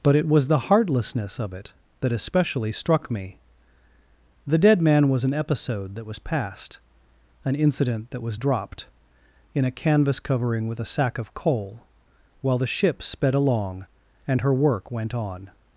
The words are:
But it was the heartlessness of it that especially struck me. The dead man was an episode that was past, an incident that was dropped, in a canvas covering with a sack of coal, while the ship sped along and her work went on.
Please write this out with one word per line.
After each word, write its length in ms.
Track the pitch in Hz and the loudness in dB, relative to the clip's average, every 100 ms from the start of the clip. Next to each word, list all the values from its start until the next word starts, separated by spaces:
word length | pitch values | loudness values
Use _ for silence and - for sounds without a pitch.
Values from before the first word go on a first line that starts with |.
But 120 | 143 | 4
it 120 | 143 160 | 2 4
was 200 | 151 131 | 2 4
the 120 | 151 | 0
heartlessness 800 | - 208 208 131 110 120 101 - | 4 2 4 0 -2 -4 -6 -6
of 140 | 107 | -8
it 200 | 92 - _ _ _ | -8 -16 _ _ _
that 100 | 131 | -2
especially 600 | 117 - 180 175 131 107 | -2 0 0 0 -2 -4
struck 400 | - - 156 - | -4 0 0 0
me. 260 | 110 95 - _ _ _ _ _ _ _ _ _ _ - | -8 -8 -16 _ _ _ _ _ _ _ _ _ _ -2
The 100 | 160 | 4
dead 240 | 202 208 | 6 6
man 280 | 160 147 143 | 4 4 4
was 140 | 131 | 2
an 100 | 131 | 0
episode 640 | 147 147 123 - 107 95 | -2 -2 -2 -2 -6 -6
that 100 | 101 107 | -10 -12
was 100 | 110 | -12
past, 600 | - 156 101 - - - _ _ _ _ _ _ | -6 -4 -4 -8 -16 -16 _ _ _ _ _ _
an 100 | 135 | -4
incident 560 | 139 151 - 127 113 113 | 2 2 2 -2 -2 -6
that 120 | 123 | -8
was 160 | 117 107 | -8 -2
dropped, 500 | 139 117 101 - - _ _ _ _ _ _ | 0 0 -4 -14 -18 _ _ _ _ _ _
in 100 | 147 | -2
a 80 | 127 | -2
canvas 480 | - 165 151 139 135 | 0 2 4 2 0
covering 480 | - 127 120 113 113 | -2 0 0 -2 -4
with 120 | 113 | -4
a 60 | 113 | -4
sack 320 | - 127 - | -2 -2 -2
of 160 | 113 | -10
coal, 540 | - 170 120 98 113 _ _ _ _ _ _ | -4 -2 -2 -4 -14 _ _ _ _ _ _
while 160 | 131 123 | -2 0
the 80 | 127 | 0
ship 340 | - 185 - | 2 0 0
sped 320 | - - 139 | -8 -2 0
along 520 | 139 139 113 98 92 95 _ _ _ - | 2 2 0 -2 -8 -14 _ _ _ -2
and 140 | 156 | 0
her 120 | 131 | 2
work 380 | 131 147 104 - | 2 2 0 -4
went 220 | 120 110 | -6 -4
on. 360 | 120 104 92 101 _ _ | -4 -6 -8 -14 _ _